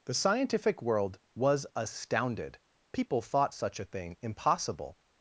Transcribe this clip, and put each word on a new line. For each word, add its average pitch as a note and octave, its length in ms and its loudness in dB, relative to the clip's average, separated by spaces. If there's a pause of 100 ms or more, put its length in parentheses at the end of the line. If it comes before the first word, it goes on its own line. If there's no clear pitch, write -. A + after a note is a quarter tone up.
The B2+ 100 -2
scientific A3 640 2
world G#2 380 0 (160)
was C3+ 400 4
astounded. A2+ 840 -2 (340)
People D3 280 0
thought - 320 2
such - 280 -6
a G2+ 60 -6
thing F2 360 -8
impossible. A2 760 -2 (220)